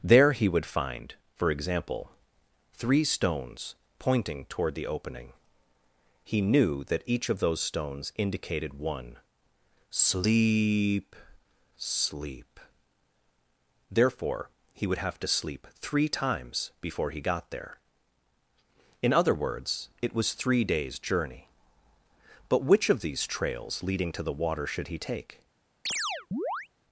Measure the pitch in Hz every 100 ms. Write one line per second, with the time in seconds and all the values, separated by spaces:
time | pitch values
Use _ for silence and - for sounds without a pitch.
0 | 90 120 143 127 101 85 78 - 67 60
1 | 55 - _ - 85 73 76 87 - 57
2 | - - _ _ _ _ _ - 117 139
3 | 151 - 92 76 62 53 - - _ _
4 | - 127 104 71 67 - 82 76 65 73
5 | - 64 60 - _ _ _ _ _ _
6 | _ _ - 110 98 139 95 71 69 85
7 | - 120 - 101 87 80 - 87 73 69
8 | 71 - 101 92 - 80 76 69 76 69
9 | 60 58 _ _ _ _ _ _ _ -
10 | - 92 98 113 113 110 107 107 101 101
11 | - - - - _ _ _ _ - -
12 | - 76 73 64 - - - _ _ _
13 | _ _ _ _ _ _ _ _ _ 101
14 | 127 - 78 58 - _ _ - 98 90
15 | 95 - - - 80 69 - _ - 147
16 | 147 - 135 87 62 - - _ 85 -
17 | 73 73 87 87 - 65 - - _ _
18 | _ _ _ _ _ _ _ _ _ _
19 | 123 135 180 85 71 60 - - - _
20 | 120 113 110 - 127 123 101 80 69 -
21 | - 90 73 65 - _ _ _ _ _
22 | _ _ - - - 131 139 208 - 135
23 | 80 67 - - 76 60 55 - 90 95
24 | 87 - 80 71 82 73 73 - - 82
25 | - 120 - - _ _ _ _ - -
26 | 932 679 403 233 494 906 - _ _